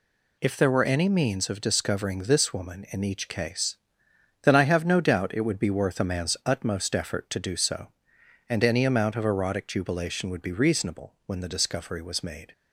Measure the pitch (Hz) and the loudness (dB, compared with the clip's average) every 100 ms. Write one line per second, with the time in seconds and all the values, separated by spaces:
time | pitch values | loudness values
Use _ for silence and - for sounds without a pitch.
0 | _ _ _ _ 135 - 143 131 127 135 | _ _ _ _ -4 4 4 4 2 2
1 | 190 190 127 95 - 101 113 - - 98 | 2 2 2 0 -4 -4 0 0 0 -2
2 | 98 95 95 147 - 95 90 90 - 98 | -2 -4 2 2 2 -4 -8 -12 -10 -4
3 | 98 98 - - 80 - - - _ _ | -4 -4 -6 -6 -6 -4 -6 -6 _ _
4 | _ _ _ _ - 139 139 165 165 180 | _ _ _ _ 6 6 6 2 4 2
5 | 151 104 95 - 110 98 107 98 98 - | 4 2 0 -2 -2 0 0 2 0 0
6 | 92 87 85 - - 135 117 98 - 92 | -2 0 -2 -4 -2 -2 -2 -2 -2 -4
7 | - - _ 104 95 85 - - - _ | -2 -8 _ -6 -6 -4 -4 -4 -10 _
8 | _ _ _ _ _ 113 120 120 131 123 | _ _ _ _ _ 2 4 4 2 2
9 | 107 113 107 98 95 98 - 101 90 87 | 2 0 0 0 0 -4 -4 -4 -2 -4
10 | 87 - 98 90 90 90 151 160 87 78 | -4 -6 -6 -6 -6 0 2 2 -4 -10
11 | 71 _ - 92 90 90 - 85 - 85 | -18 _ -8 -6 -6 -4 -4 -4 -8 -10
12 | 85 - 87 80 85 _ _ | -8 -8 -8 -12 -18 _ _